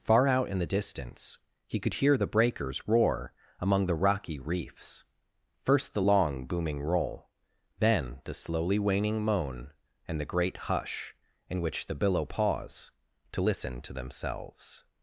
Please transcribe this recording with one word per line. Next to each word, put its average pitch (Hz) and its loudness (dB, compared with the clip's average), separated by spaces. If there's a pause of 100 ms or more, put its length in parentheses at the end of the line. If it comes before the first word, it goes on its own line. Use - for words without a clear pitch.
Far 120 6
out 131 2
in 95 -2
the 87 2
distance - -2 (280)
he 113 -4
could - -2
hear 139 4
the 104 2
breakers 104 0
roar 85 2 (260)
among 98 2
the 87 2
rocky 92 0
reefs; - -6 (580)
first - 2
the 104 0
long, 87 4
booming 80 0
roll, 73 0 (500)
then 78 0
the 73 -8
slowly 85 0
waning 104 0
moan, 71 -2 (340)
and 80 -2
the 76 -2
great 90 0
hush, - -4 (340)
in 90 -2
which 82 -2
the - -4
billow 87 2
pause 76 -2 (420)
to - -2
listen 71 0
to - -6
themselves. 64 -6 (180)